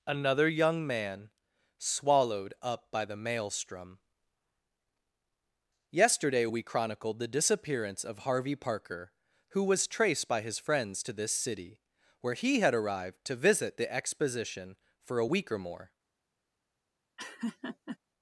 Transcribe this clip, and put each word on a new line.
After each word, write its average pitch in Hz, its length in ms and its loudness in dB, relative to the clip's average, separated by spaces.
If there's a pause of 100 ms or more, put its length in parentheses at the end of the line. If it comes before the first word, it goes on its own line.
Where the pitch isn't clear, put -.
'"Another 143 420 4
Young 160 380 2
Man 104 420 -2 (480)
swallowed 120 840 2
up 120 260 -6
by 107 160 -2
the 104 100 -10
Maelstrom. 104 840 -6 (1900)
'"Yesterday 147 560 4
we 113 160 0
chronicled 113 580 -2
the 117 80 -2
disappearance 127 800 0
of 110 140 -10
Harvey 131 360 0
Parker 92 560 -6 (380)
who 196 140 0
was 190 240 4
traced 202 400 0
by 117 140 2
his 110 180 -6
friends 120 420 0
to 120 140 -6
this 107 180 -2
city, 98 480 -4 (400)
where 123 140 -2
he 254 260 2
had 151 140 6
arrived 98 500 -2
to 135 100 -4
visit 131 440 2
the 117 140 0
Exposition 113 840 -4 (240)
for 123 180 -4
a 117 80 4
week 170 260 0
or 107 100 -2
more. 90 340 -10 (2250)